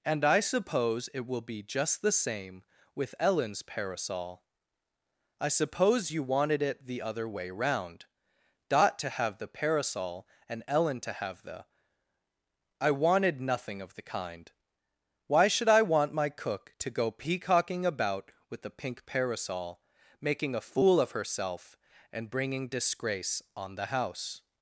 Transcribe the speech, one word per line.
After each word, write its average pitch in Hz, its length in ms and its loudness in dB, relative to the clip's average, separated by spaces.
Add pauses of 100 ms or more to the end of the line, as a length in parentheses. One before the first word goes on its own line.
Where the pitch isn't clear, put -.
"And 151 220 2
I 160 140 6
suppose 127 720 0
it 127 140 -6
will 123 140 -2
be 113 200 -8
just 135 400 -2
the 208 100 2
same 95 520 -2 (320)
with 139 240 -4
Ellen's 151 420 0
parasol. 92 800 -6 (960)
I 151 80 -2
suppose 180 640 4
you 156 120 -2
wanted 143 380 2
it 139 240 -2
the 123 160 -6
other 113 260 -4
way 95 220 -6
round, 98 560 -4 (640)
Dot 156 300 4
to 143 100 -4
have 113 280 -2
the 107 100 -8
parasol 104 800 -4 (200)
and 117 200 -8
Ellen 143 340 2
to - 120 -8
have 95 300 -8
the," 87 220 -12 (1120)
"I 147 120 4
wanted 160 500 4
nothing 120 400 -2
of 92 140 -12
the - 60 -14
kind. 85 500 -8 (760)
Why 160 200 6
should 220 220 2
I 220 120 10
want 156 320 4
my 151 160 0
cook - 500 -6
to 131 100 -4
go 113 200 0
peacocking 180 760 0
about 110 440 -2 (200)
with 117 120 -10
the 107 80 -8
pink - 360 -10
parasol, 98 760 -4 (380)
making 147 340 -2
a 113 60 -2
fool 185 400 4
of 123 120 0
herself, 95 640 -6 (360)
and 113 180 -8
bringing 131 380 -4
disgrace 113 720 -2 (140)
on 95 200 -10
the 101 100 -4
house? 120 560 -4 (200)